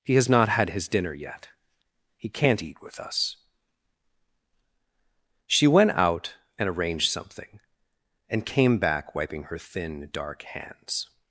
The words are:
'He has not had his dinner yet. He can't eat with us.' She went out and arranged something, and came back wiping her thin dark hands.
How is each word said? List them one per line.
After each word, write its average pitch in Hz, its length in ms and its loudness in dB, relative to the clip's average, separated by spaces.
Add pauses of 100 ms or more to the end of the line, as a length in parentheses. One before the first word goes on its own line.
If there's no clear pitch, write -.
'He 131 120 2
has 127 140 6
not 120 200 6
had 101 220 2
his 95 160 -6
dinner 90 260 0
yet. - 360 -14 (680)
He 113 120 -8
can't 127 340 2
eat 76 180 -12
with - 180 -16
us.' - 380 -6 (2000)
She - 200 4
went 190 240 6
out 85 440 0 (220)
and 101 120 -2
arranged 85 420 -2
something, - 480 -12 (680)
and 110 160 -2
came 127 320 4
back 78 360 -2
wiping 76 300 -6
her 76 140 -10
thin 76 540 -10
dark 73 320 -10
hands. - 680 -12 (200)